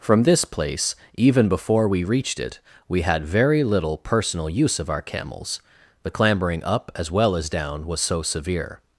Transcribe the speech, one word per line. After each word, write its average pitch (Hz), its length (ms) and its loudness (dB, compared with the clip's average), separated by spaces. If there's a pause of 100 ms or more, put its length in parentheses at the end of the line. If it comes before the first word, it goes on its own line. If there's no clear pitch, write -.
From 113 220 4
this 160 220 4
place - 500 -4 (180)
even 123 340 6
before 110 400 2
we 95 160 0
reached 117 380 -2
it 62 200 -8 (280)
we 90 140 0
had 80 240 0
very 131 360 2
little 85 360 0
personal 90 500 -2
use 117 320 0
of - 80 -6
our 76 140 -4
camels, - 580 -10 (440)
the 95 60 -4
clambering 92 540 2
up 107 320 -2
as 82 160 -6
well 101 240 2
as 78 140 -4
down 76 360 -6
was 85 140 -6
so 85 220 -2
severe. 82 580 -6 (180)